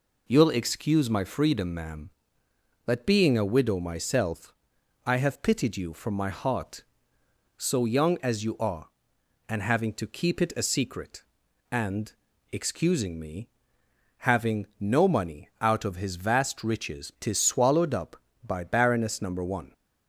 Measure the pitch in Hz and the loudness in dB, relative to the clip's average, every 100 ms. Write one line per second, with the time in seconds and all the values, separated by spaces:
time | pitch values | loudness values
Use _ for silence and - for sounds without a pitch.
0 | _ _ _ 127 160 123 - - - 156 | _ _ _ 6 6 4 -2 -4 2 2
1 | 123 107 92 - 156 117 90 82 80 78 | 2 0 -2 0 0 0 -2 -6 -8 -10
2 | 78 _ _ _ _ _ _ _ - 123 | -14 _ _ _ _ _ _ _ -4 -2
3 | - 202 175 117 98 123 117 92 87 85 | 2 4 6 4 4 2 2 0 -4 -6
4 | - 131 92 85 - _ _ _ _ _ | -2 0 0 -4 -12 _ _ _ _ _
5 | - 127 143 - - 220 123 98 87 80 | -2 0 0 0 0 2 0 -2 -8 -6
6 | 117 101 98 92 135 110 - - _ _ | -4 -2 -4 -4 -4 -4 -6 -16 _ _
7 | _ _ _ _ _ _ - 131 117 123 | _ _ _ _ _ _ -2 0 2 2
8 | 165 175 127 110 110 - 110 82 - _ | 2 2 -2 -2 -4 -2 -4 -4 -12 _
9 | _ _ _ _ - 107 98 117 110 - | _ _ _ _ -6 -4 0 0 0 -4
10 | 107 - 175 - 170 - - - 131 - | -10 -2 -2 0 -2 -2 -2 -2 -2 -6
11 | 73 - _ _ _ _ _ 120 104 101 | -12 -16 _ _ _ _ _ -2 -2 -4
12 | 107 _ _ _ _ - - - 165 175 | -6 _ _ _ _ -8 -8 -2 0 2
13 | 95 82 78 85 113 _ _ _ _ _ | -2 -6 -10 -10 -12 _ _ _ _ _
14 | _ _ - 120 113 110 - _ 101 127 | _ _ 2 2 2 -2 -4 _ 0 4
15 | 190 127 87 73 - _ 113 110 104 90 | 4 2 -2 -8 -18 _ 0 0 -2 -4
16 | 98 90 95 123 139 - 110 113 - 76 | -6 -4 2 2 0 -4 -4 -4 -6 -10
17 | - _ - 101 - - 123 156 170 107 | -12 _ -4 0 0 4 4 4 2 -2
18 | 80 - _ _ - 92 85 117 123 120 | -6 -14 _ _ -8 -6 0 2 4 2
19 | 110 - 98 90 90 95 - _ _ _ | 0 -4 -4 -4 -4 -6 -8 _ _ _